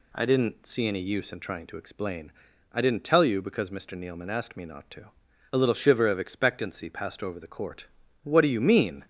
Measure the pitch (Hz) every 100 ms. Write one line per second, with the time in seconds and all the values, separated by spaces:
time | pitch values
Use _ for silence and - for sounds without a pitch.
0 | _ - 117 131 113 - - - 113 98
1 | 92 101 - 90 - 90 80 82 - -
2 | 101 87 76 _ _ _ _ 117 127 107
3 | - 170 151 98 98 - 95 98 - 90
4 | 90 85 90 98 - - 82 71 - -
5 | 95 _ _ _ _ 131 127 113 143 117
6 | 113 92 90 - 127 - 101 - 82 -
7 | 101 - 98 87 82 - 95 - - _
8 | _ _ 143 160 151 117 139 226 104 71